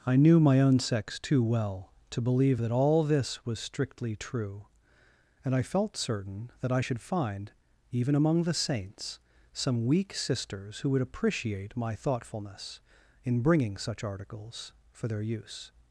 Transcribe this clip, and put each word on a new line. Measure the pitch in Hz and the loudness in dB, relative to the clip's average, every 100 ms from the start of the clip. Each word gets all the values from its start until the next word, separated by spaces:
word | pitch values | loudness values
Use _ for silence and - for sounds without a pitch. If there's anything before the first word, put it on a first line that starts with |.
I | - | 4
knew | 127 151 170 | 6 8 8
my | 147 131 | 8 8
own | 135 127 | 6 6
sex | - 117 - - | 4 -4 -4 -12
too | - 139 | 0 2
well | 113 117 104 95 95 _ _ | 2 0 -2 -8 -14 _ _
to | - | -4
believe | 120 127 135 120 | 0 2 2 2
that | 117 | 0
all | 120 139 160 | 2 4 2
this | 151 151 123 - 117 | 2 0 0 -8 -8
was | 113 | -8
strictly | - - 135 - 120 107 | -8 -4 -6 -4 -8 -8
true, | - 123 101 101 104 _ _ _ _ _ _ _ | -6 -6 -6 -10 -18 _ _ _ _ _ _ _
and | 135 | -2
I | 131 | -2
felt | 123 180 208 - | 0 0 -2 -4
certain | - 104 98 98 120 _ | -4 -4 -6 -10 -12 _
that | 123 | -2
I | 127 | -2
should | - 120 | -2 -6
find, | - 185 120 98 104 _ _ _ _ | -4 -2 -2 -4 -10 _ _ _ _
even | 123 123 | -2 2
among | 143 151 165 | 4 4 2
the | 170 | 0
Saints, | 160 - 123 95 - - - _ _ _ | -2 -2 -4 -6 -12 -14 -14 _ _ _
some | - - 120 117 | -6 -2 0 2
weak | 170 196 | 2 0
sisters | - - 131 - 98 101 - | -8 -4 -4 -4 -10 -12 -6
who | 143 | 0
would | 135 | 0
appreciate | 127 - 226 - 113 98 98 | -2 -2 -2 0 -4 -6 -6
my | 120 113 | -6 -4
thoughtfulness | 107 156 123 - 110 101 95 - - _ _ _ _ | -4 -4 -4 -6 -10 -10 -14 -16 -16 _ _ _ _
in | 127 120 | -2 2
bringing | 127 170 113 98 | 4 2 2 -4
such | - 104 | -8 -6
articles | 107 98 101 104 107 - - _ _ | -8 -8 -12 -14 -14 -16 -18 _ _
for | - 117 | -10 -6
their | 107 | -4
use. | 107 110 - - - _ _ | -4 -6 -8 -16 -16 _ _